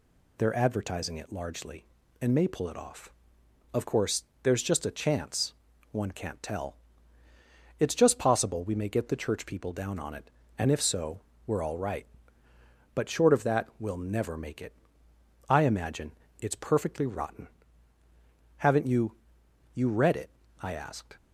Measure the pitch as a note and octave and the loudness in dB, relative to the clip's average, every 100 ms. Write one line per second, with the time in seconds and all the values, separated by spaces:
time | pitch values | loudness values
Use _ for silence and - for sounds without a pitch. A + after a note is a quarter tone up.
0 | _ _ _ - A2 A#2+ B2 A2 - F2+ | _ _ _ -2 0 2 0 0 -4 -4
1 | E2+ E2 D#2+ F#2 F2 E2 - D#2 _ _ | -4 -8 -8 -8 -8 -8 -12 -16 _ _
2 | _ _ B2 C3 F#3 - F2 D#2+ D#2 - | _ _ 2 2 2 -2 -6 -6 -12 -16
3 | - _ _ _ _ _ _ B2 - A#2 | -20 _ _ _ _ _ _ -4 0 0
4 | G2 - _ _ C3 B2 - E3+ G#2 - | 2 -2 _ _ 2 2 2 0 0 -2
5 | - C3+ D#2 - - _ _ _ _ G#2+ | 0 0 -2 -4 -4 _ _ _ _ -4
6 | G2+ - E2 G2+ - F2+ C#2 - _ _ | -4 -6 -10 -10 -8 -6 -6 -12 _ _
7 | _ - - - _ - - - D3 - | _ -20 -20 -20 _ -20 -20 0 0 6
8 | A#3+ - C3 A#2 G#2+ F2 F2+ G#2+ G#2 A#2+ | 6 6 4 4 2 -2 -2 -2 2 0
9 | - C3 - A2 - F#2 F2+ F2+ G2 G2 | 0 -4 0 -2 -4 -8 -8 -6 -6 -6
10 | D2 D2 - _ _ - A#2 C#3+ - F#2 | -8 -10 -14 _ _ 0 2 4 2 -2
11 | D#2 F2+ _ _ - G#2 D#2+ E2 G2 E2+ | -4 -8 _ _ -4 -2 -2 -2 -4 -4
12 | - - - _ _ - - _ _ - | -8 -20 -20 _ _ -20 -20 _ _ -4
13 | A2+ - D#3+ C3+ A#2 A2+ - - G#2+ F2+ | -2 4 6 6 4 0 -2 -8 -6 -6
14 | F2+ A2 F#2 D#2+ D#2 - F#2 _ _ _ | -4 -2 -2 -6 -10 -10 -16 _ _ _
15 | _ _ _ _ - C#3 D3 G2+ E2 - | _ _ _ _ 2 4 6 2 -2 -8
16 | D#2 - _ _ G#2+ - - C#3+ D#3+ - | -12 -14 _ _ -8 -8 0 2 2 -4
17 | C3+ F2+ D2 - - _ _ _ _ _ | -4 -4 -8 -10 -18 _ _ _ _ _
18 | _ _ _ _ _ - D3 C#3 C3 B2 | _ _ _ _ _ 2 4 4 2 2
19 | A2+ - _ _ _ _ _ - B2 G#2+ | 0 -4 _ _ _ _ _ -2 0 4
20 | D#3 D#3+ C2+ _ _ _ F#2+ E2 C#2+ - | 2 2 -6 _ _ _ -8 -8 -10 -14
21 | - - _ | -16 -20 _